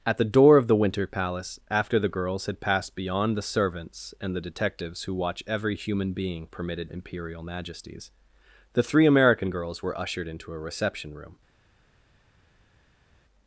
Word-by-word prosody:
At 115 - 0
the 115 - +2
door 135 +7 +9
of 130 -4 +4
the 115 - +6
Winter 100 -2 +1
Palace, 90 -1 -5
after 105 +2 +2
the 105 -1 0
girls 95 +1 -4
had 105 -2 -5
passed 95 -1 -1
beyond 95 +4 -1
the 105 - -4
servants 90 -5 -3
and 95 -2 -5
the 90 - -4
detectives 85 0 -5
who 95 - -6
watch 90 -1 -4
every 110 -1 -2
human 100 -2 -3
being 90 -4 -6
permitted 85 -1 -8
Imperial 85 -1 -11
Majesties, 85 -1 -11 0.6
the 120 - +3
three 155 +6 +5
American 125 -9 +6
girls 85 -1 -7
were - - -4
ushered 90 -2 -5
into 80 +1 -12
a 80 - -9
reception 75 -1 -5
room. 75 - -17
95 Hz, 160 wpm, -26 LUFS, 85-105 Hz, 0.6 s, door